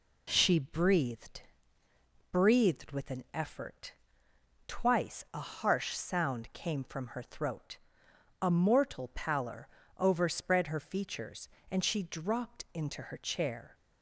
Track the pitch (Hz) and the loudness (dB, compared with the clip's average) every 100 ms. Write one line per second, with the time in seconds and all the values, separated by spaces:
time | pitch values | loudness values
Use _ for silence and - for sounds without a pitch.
0 | _ _ - - - 170 135 156 180 190 | _ _ -2 0 4 2 0 0 4 4
1 | 123 117 - - - _ _ _ _ _ | 2 -4 -14 -18 -20 _ _ _ _ _
2 | _ _ _ 180 196 247 214 151 - 139 | _ _ _ 4 6 6 4 2 -6 -8
3 | - 131 - 147 151 - - _ - _ | -6 -8 -6 -6 -6 -8 -12 _ -20 _
4 | _ _ _ _ _ _ - - 240 233 | _ _ _ _ _ _ -10 0 2 2
5 | 113 - - 156 143 - 214 135 - - | 0 -8 -10 -10 -10 -2 2 2 0 -6
6 | - 180 156 120 117 - 175 147 131 139 | -2 0 0 -2 -6 -8 -4 -4 -4 -8
7 | 123 127 117 - 143 107 _ - _ _ | -6 -8 -12 -4 -4 -4 _ -20 _ _
8 | _ _ _ _ 185 170 185 254 269 - | _ _ _ _ 2 4 6 6 4 -4
9 | 127 - - 147 120 - - - _ - | -8 -6 -2 0 -2 -8 -14 -20 _ 0
10 | 190 170 170 - - 180 156 156 - 190 | 2 4 2 0 2 2 2 -4 -4 -6
11 | 196 - 113 - - - - 190 - 214 | -4 -8 -10 -12 -16 -18 -4 -2 0 -2
12 | 175 165 170 233 226 - - 170 151 - | -4 -6 -2 -2 -4 -12 -10 -6 -6 -6
13 | - - - - 147 117 131 _ _ _ | -12 -10 -8 -2 -2 -4 -12 _ _ _